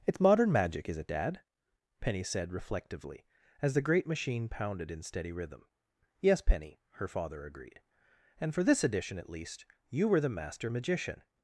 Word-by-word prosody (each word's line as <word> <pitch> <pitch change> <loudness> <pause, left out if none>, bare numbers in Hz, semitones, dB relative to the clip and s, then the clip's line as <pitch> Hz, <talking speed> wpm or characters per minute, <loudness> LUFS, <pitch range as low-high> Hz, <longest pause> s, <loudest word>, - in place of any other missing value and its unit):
"It's 195 - 0
modern 205 +4 +8
magic, 90 - +2
is 85 - -4
it, 80 - -8
Dad?" - - -3 0.6
Penny 95 -1 -2
said 90 -2 -3
reflectively 90 - -8 0.4
as 145 -2 +2
the 145 - +5
great 160 +4 +3
machine 125 -8 -2
pounded 100 -7 -5
in 80 -1 -9
steady 85 -2 -6
rhythm. 85 -2 -9 0.5
"Yes, 195 -2 +6
Penny," 75 -3 -1
her - - -5
father 75 -2 -6
agreed. 70 -3 -16 0.6
"And 155 -1 -3
for 180 - +3
this 290 +4 +6
edition, - - 0
at - - -11
least, 435 0 -10 0.2
you 215 - +2
were 195 - +6
the 145 -2 +1
master 85 +3 -6
magician!" 125 +8 -2
115 Hz, 175 wpm, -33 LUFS, -, 0.6 s, modern